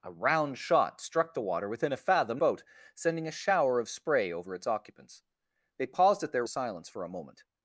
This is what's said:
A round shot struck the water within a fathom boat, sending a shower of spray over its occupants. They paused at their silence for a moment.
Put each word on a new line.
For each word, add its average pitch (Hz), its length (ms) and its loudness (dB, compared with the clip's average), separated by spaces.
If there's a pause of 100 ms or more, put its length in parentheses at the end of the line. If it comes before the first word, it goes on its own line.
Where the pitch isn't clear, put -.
A 92 80 -12
round 139 460 0
shot 143 420 2
struck - 360 -2
the 127 80 -2
water 98 260 -2
within 127 220 -2
a 131 60 -4
fathom 143 440 0
boat, 147 260 2 (320)
sending 165 320 -4
a 156 100 -10
shower 143 420 2
of 110 100 -2
spray 117 420 0
over 87 240 -8
its 92 120 -8
occupants. - 560 -6 (560)
They 131 80 -2
paused 190 360 4
at 147 100 -6
their 120 160 0
silence 107 400 -8
for 98 180 -10
a 87 60 -8
moment. 82 360 -14 (200)